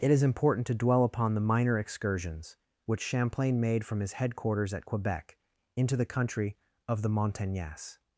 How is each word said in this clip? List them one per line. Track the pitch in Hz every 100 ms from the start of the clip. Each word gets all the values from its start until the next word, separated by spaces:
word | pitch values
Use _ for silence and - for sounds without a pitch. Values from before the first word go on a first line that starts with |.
It | 135
is | 147
important | 139 123 147 117
to | 123
dwell | 113 120 127
upon | 120 - 113
the | 107
minor | 107 113 123 110
excursions | 104 - 104 95 85 80 80 - _ _ -
which | 110
Champlain | - 127 120 - 131 123
made | 117 113
from | 107 107
his | 98
headquarters | - 127 - 113 104 101
at | 98
Quebec | - 107 98 82 - _ _ _ _
into | - 127 127
the |
country | 120 135 120 - 101 - _ _ -
of | 110
the | 107
Montagnais. | 107 104 - 98 95 80 78 - - _